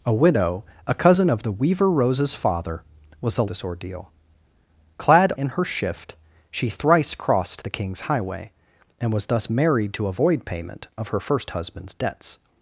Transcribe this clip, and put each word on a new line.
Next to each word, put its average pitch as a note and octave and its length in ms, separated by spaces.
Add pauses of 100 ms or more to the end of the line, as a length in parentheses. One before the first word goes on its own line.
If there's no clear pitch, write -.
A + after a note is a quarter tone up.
A A#2+ 100
widow, A2 500 (240)
a - 80
cousin F3+ 340
of A#2 140
the A2+ 80
Weaver F#3 380
Rose's C#3 440
father, E2+ 500 (360)
was A#2+ 160
the A#2 100
this - 180
ordeal; F2+ 480 (880)
clad F3 360
in C#3 160
her F3 160
shift, - 500 (380)
she A#2+ 180
thrice D#3 460
crossed - 480
the G#2 100
King's F#2+ 280
Highway F#2+ 500 (480)
and A#2 120
was G#2 140
thus A2+ 240
married A#2 440
to G#2+ 120
avoid B2+ 400
payment E2+ 400 (100)
of A2 120
her G#2 120
first - 300
husband's F2+ 460
debts. - 420 (240)